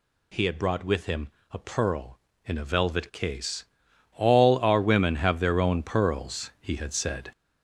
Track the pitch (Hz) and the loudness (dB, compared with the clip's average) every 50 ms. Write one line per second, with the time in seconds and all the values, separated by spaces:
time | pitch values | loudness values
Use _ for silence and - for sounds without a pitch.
0 | _ _ _ _ _ _ - - 101 90 80 78 98 92 90 87 - 92 98 92 | _ _ _ _ _ _ -2 0 0 0 0 0 -2 -2 -2 -2 0 0 -2 0
1 | - - 82 76 76 - _ _ _ _ - - _ - - - 117 98 85 73 | 0 -4 -4 -4 -6 -8 _ _ _ _ -14 -14 _ -6 -2 0 0 0 -2 -4
2 | 65 62 - _ _ _ _ _ _ - 90 76 71 71 87 90 92 90 80 87 | -6 -12 -20 _ _ _ _ _ _ -6 -6 -6 -4 -2 0 2 2 2 0 -4
3 | - - - - - 82 69 65 - - - - - _ _ _ _ _ _ _ | -6 -6 -8 -6 -6 -6 -6 -6 -8 -10 -10 -10 -14 _ _ _ _ _ _ _
4 | _ _ _ - 107 113 123 123 123 127 127 127 117 110 107 107 98 107 110 104 | _ _ _ 0 2 4 6 8 6 6 4 4 2 2 2 4 4 4 4 4
5 | 92 85 82 76 95 92 87 82 92 87 87 90 90 90 90 85 78 - - 113 | 4 2 0 2 0 0 2 2 0 2 2 2 2 2 0 0 -2 -2 0 0
6 | 104 87 76 67 67 65 - - - - _ _ - - 80 - 78 71 - - | 2 2 0 -4 -8 -10 -10 -12 -12 -14 _ _ -8 -8 -6 -6 -6 -8 -6 -6
7 | - - 69 - - - _ _ _ _ _ _ | -6 -6 -6 -8 -12 -16 _ _ _ _ _ _